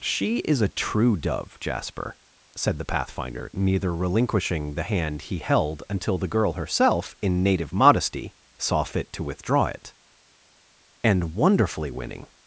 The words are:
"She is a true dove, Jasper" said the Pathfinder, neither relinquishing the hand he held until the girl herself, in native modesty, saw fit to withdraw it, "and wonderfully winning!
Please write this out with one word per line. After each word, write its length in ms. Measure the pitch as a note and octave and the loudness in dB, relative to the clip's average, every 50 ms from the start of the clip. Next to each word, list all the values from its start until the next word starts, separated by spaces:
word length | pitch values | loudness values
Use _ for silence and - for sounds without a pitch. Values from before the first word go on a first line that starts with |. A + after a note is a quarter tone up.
| - | -4
"She 340 | - - - G3 G#3 A#3 | -4 -2 -2 0 0 0
is 240 | A#3+ - - D3+ B2+ | -2 0 0 2 2
a 80 | A2 F#2 | 2 0
true 460 | - - - - - G#2+ A2+ B2 G#2+ | 0 -4 -6 0 2 4 4 4 4
dove, 440 | E2+ - E2+ C2 G1+ G1+ - - - | 2 0 -2 -2 -2 -6 -10 -14 -8
Jasper" 580 | - D2+ B1+ G#1+ - - - - G1+ - - _ _ _ _ _ _ _ _ | -6 -4 -4 -4 -6 -8 -10 -8 -10 -10 -10 _ _ _ _ _ _ _ _
said 200 | - - A2 E2+ | -4 -2 -2 -2
the 80 | D2 C#2+ | -2 -4
Pathfinder, 640 | - - C#2 C2 - - - C2+ B1+ A#1+ A#1+ A#1+ G#1+ - | -2 -2 -2 -2 -2 -6 -8 -8 -6 -6 -8 -10 -8 -2
neither 420 | F2+ G2 F#2+ F#2+ F#2 F#2+ F2+ E2+ | 0 2 2 4 2 2 0 0
relinquishing 800 | E2 F2+ F2+ F2+ A2 B2 A#2+ - G2 - - F2+ D#2 D2 D2 D2 | 0 0 2 2 2 2 2 2 0 0 0 -2 -2 -2 -4 -4
the 100 | E2 E2 | -6 -4
hand 380 | - G#2+ F2+ E2 D#2 D2+ D2 | -2 -2 -2 0 -2 -4 -8
he 160 | - - F#2+ | -6 -6 -6
held 460 | E2+ - - C#3+ A#2 D#2+ D2+ D#2+ D#2 - - | -6 -2 0 2 2 2 0 -4 -8 -6 -6
until 280 | G2+ F#2+ - B2 F#2+ | -4 -2 0 0 0
the 100 | F2+ F#2+ | 0 0
girl 260 | E2 E2 A2 A2 F2+ - | 0 0 2 2 2 0
herself, 640 | F2+ D#2 - - - B3+ C4 G#2 F2 - - - _ | -2 -4 -4 0 2 2 4 4 0 -2 -6 -8 _
in 200 | - F#2+ F2+ F2+ | 0 0 2 4
native 300 | F#2 - F#2+ - E2 C#2 | 4 4 2 2 0 -2
modesty, 640 | E2+ G2 B2+ C#3+ C3 F2 - - - C#2 A1+ - _ _ _ _ _ | 0 6 6 6 6 6 0 -2 -6 -6 -8 -8 _ _ _ _ _
saw 260 | - - - - D#2 D2+ | -8 -4 0 0 0 0
fit 300 | - - - C#2+ _ - | 0 -2 -4 -4 _ -6
to 100 | - E2 | -6 -6
withdraw 420 | C#2+ C#2 - - - C3+ D3 G#2 | -6 -6 -8 -2 0 2 2 2
it, 280 | C2 - - - - _ _ _ _ _ _ _ _ _ _ _ _ _ _ _ _ _ _ _ _ _ _ - | 0 -2 -8 -16 -20 _ _ _ _ _ _ _ _ _ _ _ _ _ _ _ _ _ _ _ _ _ _ 2
"and 280 | A2+ G2 F#2 E2+ E2 | 2 4 4 2 -2
wonderfully 600 | D#2 G2+ C3 F#3 G#3 E3 G#2 - - - D#2 C#2+ | 0 2 4 4 6 4 2 2 0 -4 -4 -4
winning! 340 | B1 B1 A#1+ A1+ G2+ G1+ - - _ _ _ | -4 -6 -8 -8 -8 -12 -12 -16 _ _ _